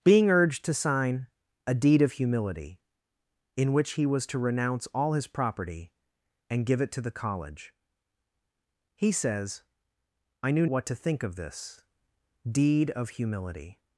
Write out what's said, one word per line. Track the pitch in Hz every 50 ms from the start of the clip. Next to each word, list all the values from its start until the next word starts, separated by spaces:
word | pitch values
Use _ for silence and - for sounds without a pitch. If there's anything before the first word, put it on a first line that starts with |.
| _
Being | 180 202 214 214 202
urged | 185 175 175 165 135 - -
to | - 151
sign | - - 156 139 135 131 127 127 131 131 _ _ _ _ _ _ _ _
"a | - 127
deed | 120 127 143 151 147
of | 147 131 -
humility," | - 131 123 120 117 107 98 87 80 73 73 90 _ _ _ _ _ _ _ _ _ _ _ _ _ _ _ _
in | 127 131 135
which | 135 147 147 -
he | - - 147
was | 139 139 135 -
to | - - 131
renounce | 123 123 120 123 123 123 127 123 - - -
all | 127 143 156 151
his | 151 131
property | - - - 131 117 104 - 92 87 82 82 82 85 _ _ _ _ _ _ _ _ _ _ _ _
and | 117 120 117
give | 113 131 123
it | 139 - -
to | 131
the | 117 120
college, | - - - 107 98 92 76 73 76 - - - _ _ _ _ _ _ _ _ _ _ _ _ _ _ _ _ _ _ _ _ _ _ _ _ _
he | _ 202 214
says, | 202 - - 123 107 101 101 98 - - _ _ _ _ _ _ _ _ _ _ _ _ _ _ _ _
"I | - 131
knew | 147 160 170
what | 160 131 131 -
to | - 127
think | - - 165 156 135 -
of | 101 85
this | 90 85 76 - - - - - - _ _ _ _ _ _ _ _ _ _ _ _ _ 117
"deed | 113 139 143 147 151 151 156 143
of | - 120 120 -
humility." | - - 120 110 107 98 92 90 85 80 71 87 104 _ _ _ _